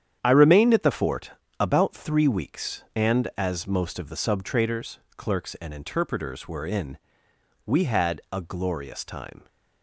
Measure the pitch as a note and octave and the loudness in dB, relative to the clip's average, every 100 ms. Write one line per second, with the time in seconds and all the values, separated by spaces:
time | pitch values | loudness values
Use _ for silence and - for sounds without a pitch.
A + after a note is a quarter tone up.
0 | _ _ A#2+ C#3 D3 F#3 A#3+ A3 D3 - | _ _ 4 8 10 8 6 4 2 0
1 | E2+ C2 - - _ _ F#2+ C#3+ F#3+ - | -2 -2 -8 -20 _ _ 0 2 0 -4
2 | - D3+ D3+ G2+ C#2+ - - - - A2 | -2 2 2 0 -4 -10 -12 -12 -8 -2
3 | A2 B2 A#2+ - F#2+ F2+ F#2 F#2+ F2 - | 2 2 0 -2 -2 -2 -2 -2 0 -6
4 | D2+ - - G2+ F#2 B2 A2+ A#2 - - | -8 -6 -2 -2 -2 -2 0 -4 -8 -18
5 | _ - - F#2+ - - D#2+ D2 - E3+ | _ -10 -2 -2 -4 -12 -10 -10 -6 -4
6 | E3+ - C#2 B1+ - D#2 D#2+ G#2 C#2+ C2+ | -2 -4 -6 -8 -8 -6 -4 -4 -4 -12
7 | _ _ _ _ _ _ - C#3+ D#3+ G#2+ | _ _ _ _ _ _ -2 0 2 0
8 | F2 E2+ _ G2 E2+ F2+ F#2 D#2 C#2 - | 0 -4 _ -10 -6 -4 -2 -4 -8 -12
9 | - D#2 G1+ G1+ - _ _ _ | -12 -12 -12 -16 -20 _ _ _